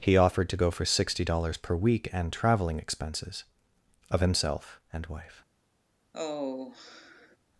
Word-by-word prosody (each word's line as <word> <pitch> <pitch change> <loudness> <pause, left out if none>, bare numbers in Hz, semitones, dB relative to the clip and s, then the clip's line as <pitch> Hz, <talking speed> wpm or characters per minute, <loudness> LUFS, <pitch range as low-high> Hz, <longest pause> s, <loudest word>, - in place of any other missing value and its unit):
He 95 -1 +6
offered 90 0 +5
to - - -2
go 90 -1 +3
for 85 - -4
sixty 90 - +2
dollars 85 0 -1
per 85 - -3
week 115 +5 +2
and 90 -2 -3
traveling 95 -8 +2
expenses 75 +2 -6 0.7
of 95 - +1
himself 90 0 0
and 80 0 -7
wife. - - -13
90 Hz, 125 wpm, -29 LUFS, 85-95 Hz, 0.7 s, He